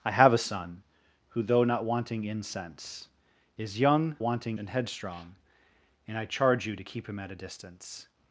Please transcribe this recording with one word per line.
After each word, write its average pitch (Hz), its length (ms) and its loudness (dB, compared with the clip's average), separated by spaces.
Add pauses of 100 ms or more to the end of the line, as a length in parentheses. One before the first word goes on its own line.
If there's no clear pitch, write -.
I 110 60 -2
have 120 240 10
a 117 60 4
son, 90 420 -8 (480)
who, 117 140 -2
though 120 200 4
not 120 220 2
wanting 117 380 -2
in 107 180 -4
sense, - 640 -12 (480)
is 104 240 -8
young, 151 420 4
wanting, 117 380 -2
and 104 100 -8
headstrong, 92 680 -6 (720)
and 110 100 -6
I 110 80 -4
charge 127 400 2
you 107 100 -4
to 95 80 -12
keep 107 280 -12
him 101 100 -8
at 95 140 -10
a 92 80 -14
distance." - 640 -16 (240)